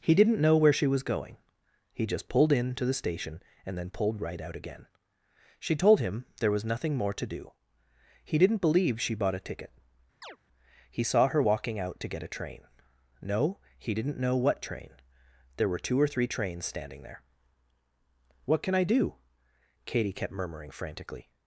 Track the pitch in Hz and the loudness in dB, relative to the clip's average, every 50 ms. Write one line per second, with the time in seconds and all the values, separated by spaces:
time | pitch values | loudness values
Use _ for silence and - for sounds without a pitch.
0 | - - 160 170 214 220 233 151 151 156 160 156 156 151 139 - 151 139 135 131 | 4 4 6 6 6 4 4 4 6 6 6 8 8 6 6 6 2 2 2 0
1 | - - 107 80 - - - - _ _ _ _ _ _ _ _ _ _ _ - | 0 -2 -2 -2 -4 -8 -14 -20 _ _ _ _ _ _ _ _ _ _ _ -4
2 | 113 104 90 82 - _ - 127 156 156 147 123 123 127 127 - 131 123 131 - | -2 0 0 -4 -4 _ 4 4 6 6 4 2 2 -2 -2 -2 0 0 0 0
3 | - 90 85 85 - - 78 80 _ _ _ _ _ 98 98 90 87 92 - - | -2 -4 -4 -4 -6 -8 -10 -12 _ _ _ _ _ -6 -6 -4 -6 -6 -4 -2
4 | 110 104 113 104 92 82 87 87 80 - 82 82 80 85 73 - - _ _ _ | -2 0 0 -2 -6 -6 -6 -8 -8 -8 -10 -10 -10 -12 -14 -14 -18 _ _ _
5 | _ _ _ _ _ _ _ _ _ - _ _ - - 160 147 180 208 214 165 | _ _ _ _ _ _ _ _ _ -20 _ _ -4 -2 -2 4 6 6 6 6
6 | 123 92 95 117 127 _ _ - 117 107 104 104 107 113 113 113 - 156 147 127 | 4 -2 -2 -4 -8 _ _ 0 2 2 2 2 0 -2 -4 -2 -2 -2 0 0
7 | 104 101 101 - 127 104 87 76 - - _ _ _ _ _ _ _ _ _ _ | 0 -2 -2 -4 -6 -6 -6 -8 -10 -12 _ _ _ _ _ _ _ _ _ _
8 | _ _ _ _ _ - - 151 175 196 226 202 - 160 156 180 190 147 113 113 | _ _ _ _ _ -2 4 4 4 4 4 2 2 2 4 4 2 2 0 -2
9 | - - 113 107 107 95 95 92 _ - 98 - - - _ - _ _ _ _ | -2 -4 -2 0 0 0 0 -2 _ -8 -10 -10 -10 -16 _ -20 _ _ _ _
10 | _ _ _ _ - - - _ _ _ _ _ _ _ _ - - _ - - | _ _ _ _ -18 -18 -18 _ _ _ _ _ _ _ _ -20 -20 _ -4 -4
11 | 117 - - 123 127 135 - 156 131 104 107 110 - 120 110 104 92 92 - - | -2 2 4 4 4 4 4 2 2 2 2 0 -2 -6 -4 -4 -4 -6 -6 -8
12 | - 92 85 80 78 - - - 92 73 64 - - _ _ _ _ _ _ _ | -8 -8 -6 -8 -8 -10 -8 -10 -10 -10 -10 -16 -20 _ _ _ _ _ _ _
13 | _ _ _ _ - 95 101 107 131 175 202 _ _ _ _ _ - 120 101 107 | _ _ _ _ -6 -2 0 0 0 -2 -2 _ _ _ _ _ -6 -4 -4 -2
14 | 113 143 143 117 127 127 127 127 123 139 - - - - - 65 - - - - | -2 -4 -4 -2 -2 0 0 2 2 0 0 -2 -6 -12 -10 -12 -12 -18 -20 -20
15 | _ _ _ _ _ _ _ _ _ _ _ - 110 98 90 85 - - 123 135 | _ _ _ _ _ _ _ _ _ _ _ -2 0 0 0 -4 -2 -2 2 2
16 | 147 143 - 127 120 120 - - 107 92 85 85 - - - 82 73 71 69 69 | 2 0 2 -2 -2 -2 -2 -4 -4 -6 -6 -8 -8 -8 -8 -8 -10 -10 -14 -14
17 | - - - - _ _ _ _ _ _ _ _ _ _ _ _ _ _ _ _ | -14 -16 -16 -18 _ _ _ _ _ _ _ _ _ _ _ _ _ _ _ _
18 | _ _ _ _ _ _ _ _ _ - 151 156 - 190 185 185 185 165 226 269 | _ _ _ _ _ _ _ _ _ 0 0 0 0 0 0 0 2 2 2 2
19 | - - - _ _ _ _ _ _ _ _ _ _ _ _ _ _ - - 120 | 2 0 -2 _ _ _ _ _ _ _ _ _ _ _ _ _ _ -2 0 0
20 | 110 101 95 - - - - 95 92 85 80 78 76 71 - - 92 78 76 - | 0 0 -2 -4 -6 -6 -4 -6 -6 -6 -6 -10 -12 -14 -10 -10 -10 -10 -8 -12
21 | - - 69 62 - _ _ _ _ | -12 -12 -12 -12 -14 _ _ _ _